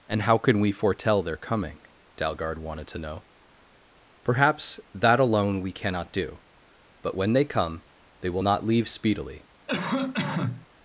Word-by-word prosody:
"And 110 0 -1
how 115 +2 +6
can 115 -3 +4
we 105 0 +3
foretell 100 0 +1
their - - -5
coming?" - - -4 0.4
Dalgard 80 -1 -3
wanted 80 -1 -10
to - - -7
know. 75 -2 -10 1.0
"Perhaps 140 +5 +3
that 115 +5 +5
alone 100 -6 +3
we 95 0 -5
cannot 90 -3 -5
do. - - -4 0.6
But - - -4
when 95 +4 +1
they 135 +2 +5
come 80 - -2 0.4
they 90 - -2
will 95 +1 -2
not 100 +1 +2
leave 115 0 +2
speedily. 110 -2 0
100 Hz, 145 wpm, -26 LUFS, 90-115 Hz, 1.0 s, how